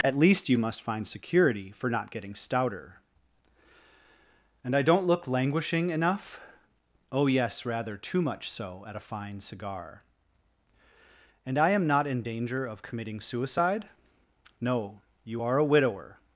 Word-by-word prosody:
At 135 +1 +3
least 180 +3 +6
you 125 - +6
must 115 -1 -1
find 110 -3 -4
security 115 - +2
for 130 - -3
not 115 -1 -2
getting 100 -3 -10
stouter." 125 +4 -3 1.6
"And 125 +2 -1
I 140 - +6
don't 170 +6 +5
look 175 -2 +2
languishing 155 +7 +1
enough?" 170 +5 -1 0.7
"Oh, 140 +2 +3
yes 130 0 +1
rather 115 -3 -4
too 180 - -2
much 150 -8 -2
so 95 +1 -8
at 105 - -12
a 105 - -11
fine 100 -2 -9
cigar." 100 -1 -10 1.4
"And 130 +3 -1
I 160 +2 +6
am 200 -2 +3
not 145 -1 +3
in 125 -4 -2
danger 120 +3 -4
of 110 -5 -10
committing 110 -2 -8
suicide?" 170 - -1 0.7
"No; 110 -4 -2 0.2
you 115 +1 -6
are 120 +3 +1
a 150 - +5
widower." 145 -9 +3
125 Hz, 145 wpm, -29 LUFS, 110-150 Hz, 1.6 s, least